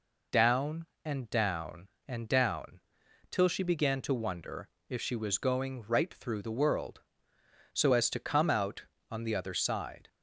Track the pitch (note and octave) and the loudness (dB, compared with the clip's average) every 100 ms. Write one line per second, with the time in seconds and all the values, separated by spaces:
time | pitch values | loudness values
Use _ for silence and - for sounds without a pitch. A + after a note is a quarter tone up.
0 | _ _ _ A2+ A#2 B2 D3 D#3+ E3 _ | _ _ _ 4 6 4 0 -6 -10 _
1 | D#3 C#3 A#2+ A#2 G2+ E2+ D#2+ F2 G2 _ | -4 -4 -2 0 2 0 -6 -10 -18 _
2 | - A#2+ A2+ C3 A#2+ D#2+ - E2+ _ _ | -8 -8 0 2 2 0 -8 -16 _ _
3 | _ _ _ - F#3 - F3 E3 C#3+ C3+ | _ _ _ 2 2 2 -2 2 0 0
4 | - B2 G#2+ F2+ D#2+ D#2 G#2 _ _ B2 | -2 0 0 -4 -8 -10 -12 _ _ -6
5 | - A#2 G#2+ - B2+ B2+ C3+ C3 G#2 A#2 | -4 -2 -2 0 0 -2 -4 -8 0 2
6 | D#3+ - - G#2+ A2 A2+ D3 G2+ C2+ - | 2 -6 -4 -4 -2 0 2 2 -2 -12
7 | _ _ _ _ _ _ _ - C#3+ B2 | _ _ _ _ _ _ _ 0 4 4
8 | - A#2+ - C#3+ E3+ A#2 G2+ - - _ | 2 -4 0 2 4 2 0 -4 -16 _
9 | _ A2+ A2+ G2+ F#2 F#2 - A2 C#2 - | _ -6 -2 -2 -2 -4 -2 -2 -4 -12
10 | - _ | -20 _